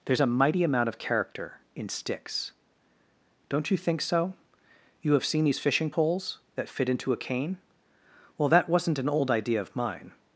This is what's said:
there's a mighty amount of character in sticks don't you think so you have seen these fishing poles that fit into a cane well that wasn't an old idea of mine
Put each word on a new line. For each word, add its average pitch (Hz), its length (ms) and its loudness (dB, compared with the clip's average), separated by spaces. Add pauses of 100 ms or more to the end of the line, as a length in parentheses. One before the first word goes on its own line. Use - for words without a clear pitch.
there's 127 160 2
a 139 60 4
mighty 139 380 2
amount 127 240 2
of 113 100 -6
character 98 640 -4 (160)
in 107 120 -8
sticks - 640 -8 (960)
don't 151 220 -4
you 185 80 0
think 165 240 -2
so 180 320 0 (680)
you 147 120 2
have 139 120 2
seen 156 180 0
these 143 160 2
fishing 151 320 0
poles 170 500 -2 (160)
that - 140 -6
fit 127 200 -2
into 127 240 0
a 113 40 2
cane 143 420 -4 (800)
well 147 120 0
that 160 200 6
wasn't 165 300 2
an 135 100 0
old 147 220 0
idea 110 300 2
of - 140 -10
mine 98 380 -6 (220)